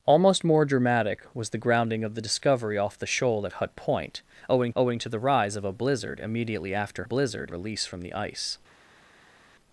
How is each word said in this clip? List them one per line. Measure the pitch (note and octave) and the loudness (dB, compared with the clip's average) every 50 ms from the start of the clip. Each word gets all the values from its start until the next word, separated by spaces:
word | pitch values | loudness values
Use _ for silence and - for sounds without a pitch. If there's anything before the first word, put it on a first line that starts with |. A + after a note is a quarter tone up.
| _ | _
Almost | - C#3+ D#3+ F#3 G3 F#3 - - | 6 6 8 8 6 4 4 4
more | E3 D#3 D#3 D#3 | 4 4 4 4
dramatic | C#3 C#3 B2+ B2 A#2+ B2 A#2 A2 G2+ G2 - - - _ | 4 4 4 4 4 4 4 2 0 -2 -6 -8 -14 _
was | B2 A2 - | -8 -6 -6
the | - | -6
grounding | A2 G#2+ A#2+ A#2 A#2 A#2 A2+ A2+ A2 A2 | -2 2 4 4 4 4 2 0 -2 -2
of | G#2+ A2 | -4 -6
the | A#2 | -8
Discovery | A2 A2 - - - D3 C3+ A#2+ A#2 G#2+ G#2 | -4 -4 -6 0 2 2 2 2 2 -2 0
off | G2+ G2+ G2+ - _ | 0 0 -2 -2 _
the | - | -6
shoal | - - - C3+ B2 A2+ G#2 G2+ | -4 -2 0 2 2 2 0 -2
at | F2+ - | -6 -4
Hut | - G2+ - _ | -4 -6 -6 _
Point | - - - C3+ F#2 D2 - - - _ _ - - - - | -8 -2 -2 0 0 -2 -6 -12 -16 _ _ -20 -18 0 2
owing | - B2+ B2 A#2+ A#2+ | 2 2 2 0 0
owing | - B2+ B2 A#2+ | 0 0 0 0
to | A#2 - - | -2 -6 -6
the | A2+ G#2+ | -6 -2
rise | A#2 C3+ C#3+ B2 G#2 G#2 G2+ | 0 2 2 2 2 0 -2
of | G#2 G2 | -4 -6
a | G2 | -6
blizzard | F#2+ A2+ A2+ C3+ C#3+ A#2 - - - - - | -4 -2 -2 -2 -2 -2 -4 -8 -8 -8 -6
immediately | G#2+ A2 A#2 A#2 A2+ A2 F#2 D#2+ G2 F#2+ | -4 -4 -2 -2 -2 -4 -6 -4 -4 -4
after | G#2 G#2 G2 - - | -4 -4 -4 -6 -10
blizzard | F2+ - A#2 C3 C#3+ A#2+ - - C2+ | -8 -4 -2 -2 -2 -2 -4 -8 -10
release | - - F2 F#2 A2 G#2+ F#2+ - | -8 -10 -8 -8 -8 -6 -6 -6
from | - - F2+ | -8 -8 -10
the | F2 - - | -10 -8 -6
ice. | G2 G#2 F2 - - - - - - - - - _ - - - - - - _ - - - - _ - _ _ _ _ _ | -6 -6 -6 -8 -8 -8 -8 -8 -10 -14 -20 -20 _ -20 -20 -20 -20 -20 -20 _ -20 -20 -20 -20 _ -20 _ _ _ _ _